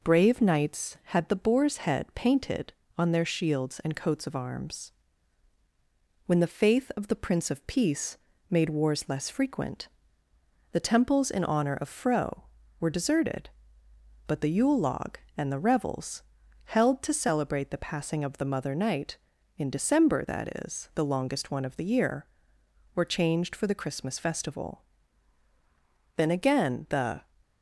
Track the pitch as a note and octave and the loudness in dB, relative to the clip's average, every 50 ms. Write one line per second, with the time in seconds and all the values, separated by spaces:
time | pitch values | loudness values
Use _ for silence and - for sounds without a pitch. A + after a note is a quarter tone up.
0 | _ E3+ E3 E3+ F#3 A3+ B3 - A#3 F#3+ D#3+ D3 D3 D3 - - - - - - | _ 6 6 6 8 6 6 4 4 4 4 2 0 -2 -4 -8 -10 -10 -12 -16
1 | _ - - E3+ E3 _ G#3 F#3+ _ A3 A#3 C4 D4 D4 - - - F3+ C#3 - | _ -2 -2 -2 0 _ -4 -2 _ 2 2 4 2 2 0 -2 -2 -2 0 0
2 | - - _ - - B3 C#4 C4 - - - - D#3+ - _ _ _ _ _ - | -2 -6 _ -2 2 2 2 2 0 -2 -6 -6 -6 -10 _ _ _ _ _ -2
3 | E3+ E3+ E3+ E3+ E3+ - - - F3+ D#3+ D3 C3 C3 C3 - - - D#3 D3+ - | 0 2 2 2 0 -2 -4 -2 0 0 0 0 -2 -6 -8 -6 -6 -6 -6 -2
4 | - E3+ D3+ - - C#3 C3+ C3+ B2+ B2 B2+ B2+ B2+ D3 - - - - _ _ | -2 -2 -2 -2 -4 -8 -6 -6 -6 -6 -6 -8 -8 -10 -10 -12 -14 -18 _ _
5 | _ _ _ _ _ _ _ _ _ _ _ _ _ _ _ _ _ _ _ _ | _ _ _ _ _ _ _ _ _ _ _ _ _ _ _ _ _ _ _ _
6 | _ _ _ _ _ - F3 F3 E3+ E3+ - - G#3+ G#3 A#3 C4 - - - - | _ _ _ _ _ 2 4 4 4 2 2 2 4 4 4 4 2 -4 -8 -8
7 | G3+ - A3 - - - F#3 E3+ - - D3 - _ - - C4 A#3+ E3 C#3+ - | -4 -4 -4 -4 0 0 0 0 0 -2 -6 -6 _ -4 0 0 2 2 0 -2
8 | - - - _ _ _ _ _ _ _ F3 E3+ D#3+ D#3+ D3+ D3+ D3+ D#3 D3+ - | -6 -10 -10 _ _ _ _ _ _ _ 2 2 2 2 0 0 0 0 0 -2
9 | - - C3+ C3+ - - - - C4+ C4 - - C#3 - - _ - - _ _ | -4 -6 -6 -6 -6 -8 -2 -2 -2 -2 -2 -6 -6 -6 -8 _ -16 -18 _ _
10 | _ _ _ _ _ _ _ _ _ _ _ _ _ _ - E3+ - - A3+ A#3 | _ _ _ _ _ _ _ _ _ _ _ _ _ _ -4 -4 0 4 4 4
11 | B3 - C#4 C#4 C4+ - - G3 E3+ - D3+ D3+ D3 C#3+ C#3 - - - - - | 4 4 4 2 2 0 0 0 0 2 0 0 0 0 -2 -4 -6 -10 -12 -4
12 | - B3+ B3 G3+ - - - - - - _ - - - _ _ E3+ E3 D#3 F3+ | -2 0 2 2 0 -2 -6 -10 -16 -20 _ -20 -20 -20 _ _ -4 -2 -2 -2
13 | - - D4+ E4 C#4+ - - - - - _ - - - - - _ - - - | 0 2 2 2 2 0 -4 -6 -10 -16 _ -20 -20 -20 -20 -20 _ -20 -20 -20
14 | - - - - - - D3+ D3 - D3 E3 G3+ B3 C#4+ D4 B3+ D#3+ C3 B2+ - | -20 -20 -20 -16 -4 -4 -2 0 0 0 2 4 4 4 4 4 2 0 0 -2
15 | - - - - - - _ - D3 C#3 C#3 C3+ E3+ A3+ B3+ B3 - D#2 - - | -6 -10 -10 -14 -20 -12 _ -4 -2 -2 -2 0 2 2 2 2 2 -2 -6 -6
16 | - - - - - _ _ _ - - - - - - - A3 A3+ B3+ C4+ C4 | -10 -12 -14 -14 -16 _ _ _ -20 -20 -20 -20 -16 0 2 4 4 4 4 2
17 | - - D4 - - A#3+ D#3 D3+ D3 - D3+ C#3+ C#3 - - C#3 - - - D3 | -2 -4 -4 0 0 0 2 2 0 0 -2 -2 -2 -4 -6 -8 -6 -8 -8 -8
18 | C#3+ - - D3+ D3 C#3 C3+ - C#3+ C#3 C#3 C3 B2+ C#3 C3+ D#3+ G3+ A#3 F3+ C#3 | -4 -4 -2 -2 -2 -4 -4 -4 -4 -2 -2 -2 -2 -2 -2 0 0 0 0 -2
19 | - - - _ _ _ _ _ _ _ _ - D#3 C3+ C3 F3 - - C#4+ D#4+ | -4 -8 -12 _ _ _ _ _ _ _ _ -4 -4 -4 -2 -4 0 2 4 6
20 | E4 C#4+ D#3 - - - - - - - - - - - - - - - _ - | 6 6 4 0 -2 -4 -6 -6 -6 -8 -8 -10 -10 -10 -12 -14 -14 -8 _ -2
21 | D3+ C#3+ C#3 C3+ C3 C3 C#3 C3+ - - D3 C#3 C3+ C3 - - D#3+ F#3+ A#3+ B3+ | -2 0 0 -2 -2 -4 -4 -6 -6 -6 -6 -6 -6 -6 -6 -6 -4 0 0 0
22 | F3+ C3 - C#3+ - _ _ _ _ _ _ _ _ _ _ _ _ _ _ F3 | 0 0 -2 -8 -12 _ _ _ _ _ _ _ _ _ _ _ _ _ _ -2
23 | E3+ - - - F3 E3 E3 E3+ F3 - - - - G3 G3+ - - D3+ - - | -2 0 0 2 2 2 2 2 0 -2 -4 -4 -2 -2 -2 -4 -4 -8 -8 -6
24 | - C3 - - - C3+ - - - D3+ C#3 - - - - - _ _ _ _ | -8 -8 -8 -4 -4 -4 -4 -2 -6 -8 -8 -8 -10 -10 -10 -14 _ _ _ _
25 | _ _ _ _ _ _ _ _ _ _ _ _ _ _ _ _ _ _ _ _ | _ _ _ _ _ _ _ _ _ _ _ _ _ _ _ _ _ _ _ _
26 | _ _ _ - D#3+ D#3 F3 F#3 - C4+ D4 C4+ F3 C3+ B2 A2 D#3 _ - C#3 | _ _ _ 0 2 2 2 2 2 2 4 4 2 2 -2 -4 -4 _ -2 -2
27 | B2 A#2 - - _ _ _ _ _ _ _ _ | -2 -2 -4 -8 _ _ _ _ _ _ _ _